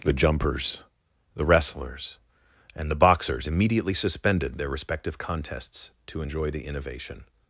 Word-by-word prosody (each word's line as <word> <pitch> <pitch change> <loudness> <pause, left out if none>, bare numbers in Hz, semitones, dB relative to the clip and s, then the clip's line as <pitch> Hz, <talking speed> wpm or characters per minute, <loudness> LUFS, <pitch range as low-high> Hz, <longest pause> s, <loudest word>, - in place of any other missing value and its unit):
The - - +3
jumpers, 75 +1 +1 0.5
the - - -3
wrestlers, 65 -2 +2 0.5
and 75 -1 -7
the 75 - 0
boxers 90 -1 +5
immediately 100 +3 +2
suspended 95 +1 +2
their 70 - -4
respective 70 - -5
contests - - -4 0.2
to 80 - -7
enjoy 75 0 -4
the 75 0 -8
innovation. 70 -3 -8
75 Hz, 130 wpm, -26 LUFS, 70-90 Hz, 0.5 s, boxers